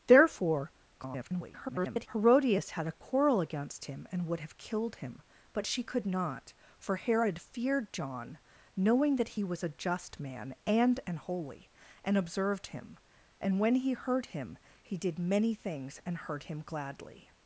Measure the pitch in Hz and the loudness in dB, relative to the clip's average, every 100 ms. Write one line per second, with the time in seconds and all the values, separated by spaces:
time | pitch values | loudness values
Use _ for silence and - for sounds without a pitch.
0 | - 254 320 - 175 151 151 _ _ _ | 10 10 10 4 0 0 -4 _ _ _
1 | 131 127 - 180 - - - 214 185 - | -10 -8 -6 -6 -6 -12 -8 -4 -2 -4
2 | - 220 226 269 269 180 - - 160 - | -4 4 8 8 6 2 0 -4 -6 -6
3 | - 262 294 226 156 147 143 - - 139 | -2 4 4 4 2 -4 -6 -10 -10 -10
4 | - 180 165 165 156 - - 214 226 - | -6 -4 -2 -4 -6 -14 -6 -4 -4 -6
5 | 127 117 - - - 214 208 - 233 247 | -10 -10 -20 -20 -8 -6 -4 -6 -2 -2
6 | 196 185 170 120 - - - - - 190 | -2 -2 -2 -6 -14 -20 -20 -12 -4 -2
7 | - 226 226 165 - - 247 277 220 - | 2 2 2 -2 -10 -4 0 0 -2 -6
8 | 139 127 120 156 _ - - - 190 254 | -6 -6 -10 -14 _ -20 -10 0 4 4
9 | 294 262 226 - 196 175 165 147 180 180 | 4 2 0 -2 -4 -4 -6 -4 -2 -2
10 | - - 139 123 110 - - 220 247 247 | -6 -10 -10 -8 -12 -8 0 4 4 2
11 | - 165 - 180 143 - - _ - - | -2 -8 -4 -6 -6 -12 -18 _ -20 -10
12 | - 202 170 - 196 196 - 135 - - | 0 0 0 -2 -2 -2 -6 -12 -12 -20
13 | _ - _ _ 196 190 220 254 262 247 | _ -20 _ _ 0 2 4 2 0 -2
14 | - 254 247 156 110 - - - - 180 | -2 -2 -2 -8 -8 -12 -20 -20 -8 -4
15 | 190 165 175 202 226 214 196 147 131 - | -2 -2 0 2 2 -2 -6 -6 -8 -10
16 | - 170 - 143 - 151 156 156 139 139 | -8 -8 -6 -8 -6 -10 -6 -8 -8 -10
17 | - - - _ | -16 -18 -20 _